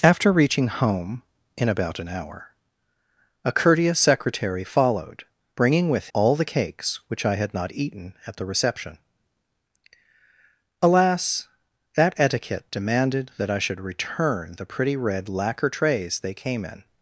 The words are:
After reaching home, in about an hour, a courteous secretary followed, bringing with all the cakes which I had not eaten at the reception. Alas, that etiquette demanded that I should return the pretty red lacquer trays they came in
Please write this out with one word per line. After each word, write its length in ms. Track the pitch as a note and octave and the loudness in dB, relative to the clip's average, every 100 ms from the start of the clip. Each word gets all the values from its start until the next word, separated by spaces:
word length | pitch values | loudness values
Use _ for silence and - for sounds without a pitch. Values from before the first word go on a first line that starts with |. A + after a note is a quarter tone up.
After 300 | E3 F3 G#3 | 6 6 4
reaching 340 | F3+ C#3+ - B2 | 6 4 2 -2
home, 540 | - A#2 F#2+ F2 A#2+ _ _ _ | 2 0 0 -4 -10 _ _ _
in 140 | - A#2+ | -2 0
about 300 | F#2+ F2 E2 | 0 -2 -4
an 80 | E2+ | -8
hour, 480 | F#2 D#2+ - - _ _ _ _ _ _ _ _ _ | -8 -8 -14 -18 _ _ _ _ _ _ _ _ _
a 60 | - | -2
courteous 480 | - E3+ D#3+ E3+ E3 | 2 4 4 4 4
secretary 640 | - C3+ B2+ - G#2 F#2 | 4 4 0 -4 -4 -4
followed, 640 | F#2 - B2+ G#2 D#2 - - _ _ | 0 2 4 2 -6 -18 -20 _ _
bringing 340 | - A#2+ D#3+ F3 | 0 2 4 2
with 180 | A#2 - | -2 -2
all 220 | - G#2+ | 2 2
the 100 | C#3+ | 2
cakes 580 | D#3+ D3 F2 - - - _ | 0 -2 -4 -6 -8 -8 _
which 160 | A2+ | -2
I 120 | A2 | 0
had 180 | G2 G#2 | 0 -2
not 180 | F#2+ F2+ | -4 -6
eaten 440 | - C#3+ G#2 F#2 - | -6 -8 -8 -14 -14
at 120 | - - | -16 -10
the 100 | F#2+ | -4
reception. 500 | F#2+ B2+ - - D#2+ _ _ _ _ _ _ _ _ _ _ _ _ _ _ _ _ _ _ | 0 -2 -2 -14 -16 _ _ _ _ _ _ _ _ _ _ _ _ _ _ _ _ _ _
Alas, 680 | F3 F3+ F#3 F3+ - - - _ _ _ _ - | 4 6 4 2 -2 -4 -8 _ _ _ _ 2
that 180 | E3+ - | 2 2
etiquette 480 | C#3 A#2+ - F2+ _ | 0 0 -4 -10 _
demanded 600 | G#2 G2+ B2 C3 C3+ B2+ - | -6 0 0 0 -2 -6 -6
that 140 | G2+ | -2
I 80 | G2+ | -2
should 220 | - F#2+ | -2 -6
return 760 | F#2+ F2+ - - D#3+ G#2 E2+ E2+ | -8 -8 -8 -2 -2 -2 -6 -12
the 80 | |
pretty 320 | G2 - C3 C#3 | -10 -2 -2 0
red 320 | A#2 F#2+ F#2+ | 0 -2 -2
lacquer 400 | F#2+ G2+ A#2 C#3+ | -2 -2 -2 -4
trays 520 | - D#3 B2 F2 - | 0 0 0 -4 -6
they 120 | F#2+ | -6
came 320 | F#2+ C3 B2 | -6 -6 -6
in 180 | F2+ - _ _ | -6 -12 _ _